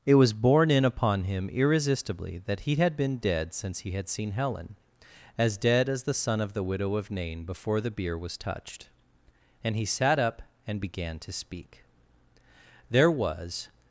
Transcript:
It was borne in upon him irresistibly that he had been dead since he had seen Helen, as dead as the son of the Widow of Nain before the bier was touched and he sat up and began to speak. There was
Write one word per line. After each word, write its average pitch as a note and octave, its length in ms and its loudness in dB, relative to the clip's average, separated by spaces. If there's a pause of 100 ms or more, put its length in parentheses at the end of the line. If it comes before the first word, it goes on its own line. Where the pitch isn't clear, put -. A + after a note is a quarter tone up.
It C#3 100 8
was B2+ 180 8
borne C3+ 380 6
in C3+ 120 6
upon G#2 420 2
him F#2+ 240 -2
irresistibly C3 960 0
that G2+ 140 -2
he C#3+ 140 -2
had D#3+ 220 0
been C3+ 200 -2
dead E2+ 360 0
since F#2 260 -6
he G2 120 -8
had F#2+ 180 -4
seen G#2+ 220 -4
Helen, G#2 440 -6 (640)
as A2+ 200 2
dead A#2+ 300 2
as C3+ 160 -4
the C#3+ 100 -2
son A2 280 0
of G2 120 -4
the G2+ 100 -2
Widow F#2+ 320 -2
of G#2 160 -4
Nain E2 320 -6
before G#2+ 380 -2
the A2+ 100 -4
bier F2 260 -2
was F2 200 -8
touched - 500 -10 (760)
and A2+ 120 -2
he A2 100 -2
sat C#3 320 2
up A#2 240 -2 (240)
and G#2 160 -6
began E2+ 380 -6
to - 120 -14
speak. - 540 -14 (1040)
There C#3 220 6
was F2 580 -4 (220)